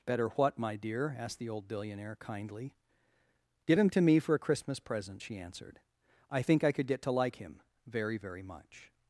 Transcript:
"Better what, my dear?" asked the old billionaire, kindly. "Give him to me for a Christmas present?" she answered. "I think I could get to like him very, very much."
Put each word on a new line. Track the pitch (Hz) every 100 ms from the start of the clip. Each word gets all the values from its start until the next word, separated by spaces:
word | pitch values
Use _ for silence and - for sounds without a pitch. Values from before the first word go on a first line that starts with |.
"Better | - 120 113
what, | - 139 -
my | 113
dear?" | 107 110 113 151
asked | 123 117 -
the | 117
old | 107 98
billionaire, | 107 107 101 104
kindly. | 107 - 104 104 104 135 _ _ _ _ _ _ _ _ _ -
"Give | 170
him | 202
to | 190
me | 170 156
for | -
a | 151
Christmas | - 147 - 135
present?" | - 110 95 101
she | - 104
answered. | 87 - - - _ _ _ _ _
"I | 139
think | 127 156
I | 151
could | 139 131
get | 135
to | 139
like | 127 127 -
him | 90 73 _ _ -
very, | 113 107 110
very | 98 90
much." | 95 80 - - - _